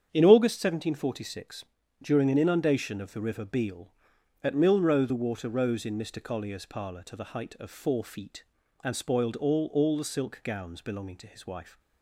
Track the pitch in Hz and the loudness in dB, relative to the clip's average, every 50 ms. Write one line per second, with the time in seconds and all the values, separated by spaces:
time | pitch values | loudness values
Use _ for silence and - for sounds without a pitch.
0 | _ _ - 160 160 190 220 233 226 226 - - - 190 165 165 - 165 147 - | _ _ 4 6 10 10 10 10 10 2 -2 0 -2 -2 -2 0 -2 -4 -4 -2
1 | - 135 - - - - - - - _ - - - _ _ _ _ _ _ _ | -4 -4 -4 -6 -12 -12 -12 -14 -14 _ -18 -20 -20 _ _ _ _ _ _ _
2 | - - 147 143 139 135 135 143 156 175 175 170 160 156 143 131 - - 107 98 | 0 2 4 4 6 6 4 4 4 4 2 2 2 2 2 0 0 -6 -8 -10
3 | 98 - - 110 107 113 101 - 107 101 - 131 113 101 92 87 87 - _ _ | -10 -10 -8 -6 -6 -4 -6 -6 -10 -4 -2 -2 -2 -2 -6 -12 -18 -20 _ _
4 | _ _ _ _ _ _ _ _ - 139 139 143 160 185 202 202 180 165 147 139 | _ _ _ _ _ _ _ _ -6 -2 0 4 4 4 4 4 4 4 4 2
5 | 135 123 131 117 120 120 117 - - 120 110 127 127 123 117 107 - 117 107 107 | 2 0 0 -2 -2 -4 -4 -4 -6 -4 -2 0 0 0 0 -2 -4 -6 -6 -6
6 | 113 - - 110 _ - 120 110 104 104 101 95 - _ - 113 101 95 90 87 | -6 -8 -10 -12 _ -6 -6 -6 -4 -6 -8 -10 -12 _ -10 -10 -8 -8 -10 -14
7 | 87 - - 101 104 - - 120 113 - - - - - - - - 156 131 117 | -14 -16 -14 -14 -14 -10 -8 -10 -10 -10 -12 -16 -16 -16 -16 -4 -2 -2 -2 -2
8 | 110 - - - 98 - - - _ _ _ _ _ _ _ _ - 131 117 - | -4 -8 -12 -14 -14 -14 -18 -20 _ _ _ _ _ _ _ _ -8 -6 -6 -6
9 | - - 127 123 120 117 113 - 151 143 151 156 156 - - 147 147 156 151 147 | -4 -2 0 0 0 -2 -4 -2 0 0 0 0 -2 0 0 2 2 2 0 -2
10 | 147 - - 143 131 - - - _ 123 107 98 92 85 85 85 _ 113 104 101 | -4 -6 -6 -6 -6 -6 -10 -10 _ -8 -6 -6 -8 -10 -14 -12 _ -8 -8 -8
11 | 98 95 90 - - 101 - - - - 92 87 90 - - _ _ _ _ _ | -8 -10 -12 -16 -20 -20 -20 -18 -14 -12 -12 -12 -12 -16 -20 _ _ _ _ _